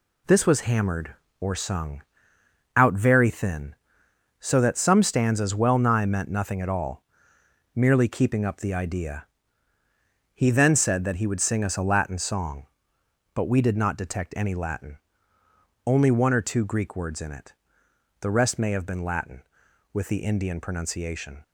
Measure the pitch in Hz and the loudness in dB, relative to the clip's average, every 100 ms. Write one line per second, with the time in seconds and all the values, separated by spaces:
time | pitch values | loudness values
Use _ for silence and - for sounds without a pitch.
0 | _ _ - 196 - 143 - 113 101 82 | _ _ 2 4 6 2 2 0 0 -2
1 | 80 - _ _ 95 92 - 92 78 69 | -6 -14 _ _ -6 -4 -4 -4 -6 -10
2 | _ _ _ _ _ _ _ - 127 95 | _ _ _ _ _ _ _ 4 4 4
3 | 123 127 117 - 101 78 73 - _ _ | 4 6 6 2 -6 -4 -10 -16 _ _
4 | _ _ _ _ - 135 120 - - 196 | _ _ _ _ 0 2 2 0 4 4
5 | 196 127 113 107 101 101 117 127 120 110 | 4 2 0 0 -2 0 2 4 2 2
6 | 101 98 - 101 98 95 92 95 71 65 | 0 -2 -2 -4 -4 -4 -4 -4 -6 -10
7 | _ _ _ _ _ _ _ - 127 135 | _ _ _ _ _ _ _ 0 4 4
8 | 120 - 127 110 104 - 101 92 90 90 | 2 2 0 2 -4 -4 -4 -4 -4 -4
9 | 78 73 - _ _ _ _ _ _ _ | -6 -10 -14 _ _ _ _ _ _ _
10 | _ _ _ _ 127 123 147 156 - 92 | _ _ _ _ 2 4 4 4 2 0
11 | 95 92 107 98 - 110 101 - 95 98 | -2 -4 -4 -2 -2 -2 -2 -2 0 0
12 | - 92 - 101 82 71 69 _ _ _ | 0 -6 -4 -4 -6 -8 -16 _ _ _
13 | _ _ _ - 85 127 120 104 104 - | _ _ _ -6 0 2 2 2 -2 -2
14 | 92 - 87 - 104 90 82 73 73 73 | -8 -8 -8 -4 -4 -4 -6 -8 -12 -18
15 | _ _ _ _ _ _ _ _ - 135 | _ _ _ _ _ _ _ _ 0 4
16 | 139 117 131 123 - 123 104 110 101 95 | 4 4 2 0 0 -2 -2 -4 -4 -8
17 | 82 76 78 69 - _ _ _ _ _ | -8 -8 -12 -12 -18 _ _ _ _ _
18 | _ _ 101 107 123 - 107 98 90 90 | _ _ -2 2 0 0 -2 -2 -4 -6
19 | 87 85 - 64 _ _ _ _ _ 101 | -2 -4 -6 -16 _ _ _ _ _ -6
20 | 95 101 101 104 95 85 - 90 82 87 | -4 -4 -2 -2 -2 -6 -6 -6 -6 -6
21 | 85 82 - 71 _ | -8 -8 -12 -16 _